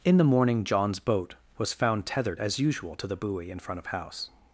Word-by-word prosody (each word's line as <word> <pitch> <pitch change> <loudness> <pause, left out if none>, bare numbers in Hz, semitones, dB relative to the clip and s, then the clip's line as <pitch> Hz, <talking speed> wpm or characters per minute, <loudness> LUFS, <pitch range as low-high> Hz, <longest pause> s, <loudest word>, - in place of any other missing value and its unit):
In 180 0 +7
the 175 - +8
morning 125 -5 +5
Johns' 100 0 +1
boat 100 -4 -1 0.2
was - - -1
found 110 -7 +1
tethered - - -2
as 105 +1 -1
usual 135 - -1
to - - -6
the 100 -1 -4
buoy 95 -3 -5
in 90 -1 -10
front 95 -1 -7
of 80 - -16
house. - - -6
100 Hz, 225 wpm, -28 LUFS, 95-120 Hz, 0.2 s, the